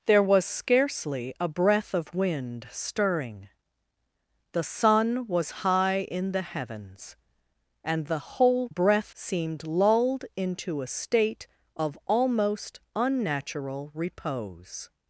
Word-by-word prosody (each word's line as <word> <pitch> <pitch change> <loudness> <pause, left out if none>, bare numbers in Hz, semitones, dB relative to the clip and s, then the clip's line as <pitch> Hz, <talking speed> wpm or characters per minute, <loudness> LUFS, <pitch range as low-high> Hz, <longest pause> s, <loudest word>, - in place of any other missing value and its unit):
There 205 -1 +7
was 195 -2 +5
scarcely 150 - +1
a 175 - 0
breath 200 +7 +2
of 170 -3 -2
wind 140 -11 -3
stirring. 135 - -2 1.0
The 170 - -1
sun 225 - +3
was 175 -5 -1
high 190 0 +1
in 185 +2 -3
the 190 0 -1
heavens, 105 - -9 0.7
and 160 -1 -2
the 160 -1 -1
whole 250 - +2
breath 210 +2 +2
seemed 160 -4 -5
lulled 225 +10 +3
into 185 -5 -4
a 130 - -7
state 220 - 0 0.3
of 155 -1 -3
almost 215 -2 +1
unnatural 145 - -2
repose. 125 - -7
180 Hz, 110 wpm, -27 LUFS, 150-210 Hz, 1.0 s, There